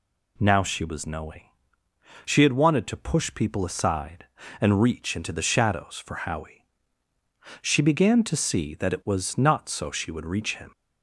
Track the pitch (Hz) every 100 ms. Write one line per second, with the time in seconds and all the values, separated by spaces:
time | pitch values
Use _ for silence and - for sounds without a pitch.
0 | _ _ _ _ 101 98 92 - 78 76
1 | - 78 78 - _ _ _ _ _ _
2 | _ - - - 143 127 160 143 - -
3 | - 165 - - 107 104 90 - 92 78
4 | 76 85 - _ - - 107 101 120 -
5 | - 85 82 82 - - 113 85 - -
6 | - - - 78 78 _ _ _ _ _
7 | _ _ _ _ - - - - 151 147
8 | 196 240 220 156 - 101 73 76 95 -
9 | - 95 92 - 143 143 - - - -
10 | - 80 80 98 107 - - _ _ _